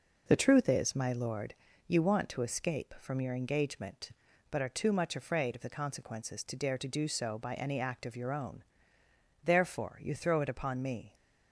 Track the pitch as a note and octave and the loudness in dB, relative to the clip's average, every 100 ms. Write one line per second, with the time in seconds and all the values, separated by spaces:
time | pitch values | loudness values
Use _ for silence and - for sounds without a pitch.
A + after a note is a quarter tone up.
0 | _ _ - - - C4+ - A#2+ - C#3 | _ _ 4 6 8 8 8 2 2 -2
1 | B2+ B2 A#2 A2 A2+ - - - - E3+ | -2 -2 -2 -4 -6 -12 -20 -20 2 2
2 | E3 G#3 - - B2 - F3 D3 - - | 4 2 0 -4 -4 -2 -2 -4 -6 -14
3 | - C3 C3 B2+ B2+ D3 C#3+ - G2 - | -6 -4 -2 -4 -2 0 0 -2 -10 -10
4 | - - _ _ _ D3+ C3 - A3 G3 | -16 -16 _ _ _ -4 -4 0 2 2
5 | E3+ - - E3+ B2 A#2 - - D3 C3 | 0 -4 -2 0 0 -2 -8 -4 -6 -6
6 | - A2+ - - - C3 C#3 C3 C3+ D3 | -10 -8 -8 -10 -8 -4 -2 -2 -2 -2
7 | D3+ - A#2 A2 B2 B2+ C3+ C#3 B2+ A#2+ | -2 -2 -4 -4 -6 -4 -2 -2 -2 -4
8 | B2 A#2 B2 D3 A2+ - - _ _ _ | -8 -6 -4 -4 -6 -10 -18 _ _ _
9 | _ _ _ _ - F3 F3+ - A2 - | _ _ _ _ 4 6 4 -2 -6 -6
10 | - C3 E3+ D#3+ C#3 B2+ C#3 B2+ C3+ A#2 | -6 -2 2 2 2 -2 -4 -2 -4 -6
11 | G2+ _ _ _ _ | -10 _ _ _ _